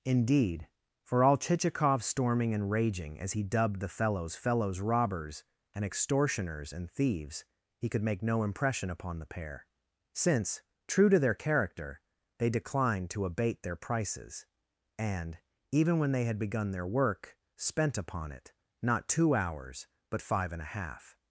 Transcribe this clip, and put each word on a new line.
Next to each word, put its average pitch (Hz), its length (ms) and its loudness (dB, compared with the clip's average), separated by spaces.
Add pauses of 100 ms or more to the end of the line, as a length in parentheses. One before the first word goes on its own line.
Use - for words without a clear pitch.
Indeed, 120 640 4 (360)
for 123 200 2
all 139 140 8
Chichikov's 151 680 0
storming 120 480 2
and 101 160 0
raging 95 480 0
as 101 140 -4
he 107 100 0
dubbed 101 380 0
the 95 80 -4
fellows 98 460 -2
fellows 107 440 0
robbers 98 640 0 (320)
and 101 100 -2
extortioners 95 880 -2
and 87 160 -8
thieves, 85 560 -2 (320)
he 117 120 -4
could 107 120 0
make 107 220 0
no 113 200 2
impression 104 460 0
upon 87 300 -6
the 78 80 -10
pair, 76 400 -10 (440)
since, - 520 0 (240)
true 202 220 6
to 190 100 8
their 127 160 4
character, 92 680 -2 (380)
they 117 100 2
declined 113 600 0
to 101 140 -2
abate 110 360 -2
their 87 140 -4
prices, 95 720 -6 (500)
and, 90 400 -4 (340)
even 160 280 4
when 147 120 2
they 127 140 0
had 110 140 -2
begun 107 320 -2
their 90 160 -4
work, 113 500 -2 (180)
spent - 420 -2
upon 80 340 -6
it, - 220 -18 (280)
not 117 280 0
two 160 260 4
hours, 76 520 -4 (220)
but 107 120 -2
five 92 300 0
and 82 120 -8
a 73 100 -10
half. 85 420 -8 (160)